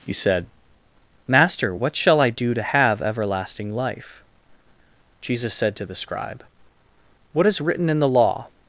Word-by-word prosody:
He - - -8
said: - - +1 0.8
"Master, 90 - +4
what 130 +11 -4
shall 160 -5 +5
I 125 - +4
do 120 0 -2
to 115 -2 -4
have 110 -3 +2
everlasting 105 0 -4
life?" 125 +1 -7 1.0
Jesus 120 -3 -4
said 105 0 -1
to 100 - -7
the 95 0 -13
scribe: - - -8 0.9
"What 170 +6 +2
is 205 -7 +2
written 175 +1 -1
in 155 -1 +1
the 140 - +3
law? 125 -2 +2
120 Hz, 150 wpm, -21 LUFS, 105-145 Hz, 1.0 s, shall